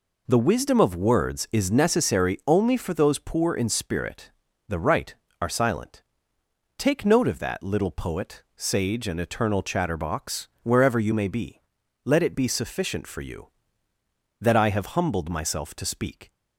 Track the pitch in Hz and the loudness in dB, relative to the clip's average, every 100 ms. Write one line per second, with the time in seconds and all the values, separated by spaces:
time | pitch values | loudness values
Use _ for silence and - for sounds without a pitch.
0 | _ _ - 120 123 247 277 247 143 87 | _ _ 2 4 4 2 2 4 4 4
1 | 101 117 65 71 - 110 92 117 156 175 | 2 4 2 -4 -2 -2 2 2 4 2
2 | - 101 90 95 - 175 233 254 - 160 | 2 2 2 0 2 2 4 0 -2 2
3 | 147 143 - 165 165 - 117 - - 85 | 2 2 -4 -2 -2 0 -2 -2 -4 -4
4 | 57 - - _ _ _ - 87 107 160 | -4 -10 -20 _ _ _ -6 -2 0 0
5 | - - _ _ 87 - 117 73 - - | -2 -20 _ _ -6 0 0 -2 -8 -20
6 | _ _ _ _ _ _ _ - 269 285 | _ _ _ _ _ _ _ -4 -2 0
7 | 208 226 185 82 65 58 92 101 95 - | 4 4 4 -2 -6 -6 -4 -2 -2 -4
8 | - 80 - - _ _ - 110 95 117 | -4 -4 -6 -14 _ _ -2 0 0 -2
9 | 107 85 85 - 113 98 - 101 87 82 | -4 -4 -6 -2 0 0 0 -2 -2 -4
10 | 80 117 - - - _ 117 123 135 117 | -4 -6 -6 -12 -12 _ 2 4 4 2
11 | 107 107 98 117 73 - _ _ _ _ | 0 -2 -2 -4 -8 -14 _ _ _ _
12 | 123 156 170 - 127 - 113 - 185 87 | 0 2 2 -2 -2 -2 -6 -6 -6 -6
13 | - - 67 50 - _ _ _ _ _ | -8 -12 -10 -12 -16 _ _ _ _ _
14 | _ _ _ _ 107 113 107 101 92 175 | _ _ _ _ 2 4 4 0 -2 -2
15 | 175 101 80 82 78 76 73 - - - | 0 -2 -2 -4 -4 -6 -8 -8 -10 -6
16 | 110 - - _ _ | -8 -8 -20 _ _